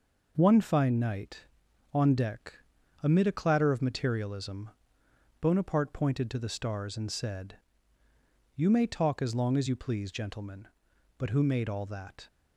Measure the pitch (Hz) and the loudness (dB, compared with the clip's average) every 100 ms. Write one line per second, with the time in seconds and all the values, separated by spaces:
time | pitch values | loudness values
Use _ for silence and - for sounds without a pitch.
0 | _ _ _ - 180 226 - 151 135 120 | _ _ _ 4 6 6 6 2 4 2
1 | 117 101 104 - - _ _ _ _ 143 | 0 -4 -10 -18 -20 _ _ _ _ 2
2 | 143 131 113 107 - - _ _ _ _ | 4 4 0 -6 -18 -20 _ _ _ _
3 | 147 170 202 - 170 151 151 131 131 - | 4 4 4 0 2 4 4 2 -2 -2
4 | 131 113 104 101 98 98 107 _ _ _ | -4 -2 -6 -8 -10 -12 -14 _ _ _
5 | _ _ _ _ 160 185 185 151 143 - | _ _ _ _ 0 0 2 0 -2 -2
6 | 143 131 117 123 113 - 120 104 101 110 | -2 0 -4 -4 -6 -6 -6 -6 -8 -6
7 | 107 - 113 95 98 - _ _ _ _ | -6 -6 -8 -8 -12 -18 _ _ _ _
8 | _ _ _ _ _ - 175 233 233 - | _ _ _ _ _ 0 2 4 2 2
9 | 160 135 127 117 123 135 131 123 - 110 | 0 2 -2 0 0 0 0 -4 -2 -4
10 | 98 - 104 107 101 98 110 _ _ _ | -4 -6 -8 -8 -12 -12 -18 _ _ _
11 | _ _ 123 131 143 127 107 101 101 101 | _ _ -2 2 2 2 -2 -4 -6 -8
12 | 92 - - _ _ | -12 -16 -20 _ _